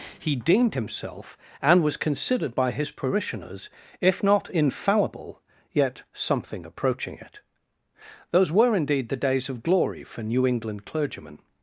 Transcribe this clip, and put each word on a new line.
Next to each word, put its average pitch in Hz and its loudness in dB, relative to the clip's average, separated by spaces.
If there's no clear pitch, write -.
He 151 -2
deemed 196 2
himself, 101 -8
and 165 6
was 151 2
considered 156 -2
by 127 2
his 139 -6
parishioners, 131 -6
if 180 2
not 202 2
infallible, 147 0
yet 131 0
something 107 -2
approaching 90 -4
it. - -18
Those 175 4
were 226 4
indeed 139 0
the 135 -2
days 131 0
of 123 -8
glory 135 0
for - -10
New 123 2
England 110 -2
clergymen. 78 -6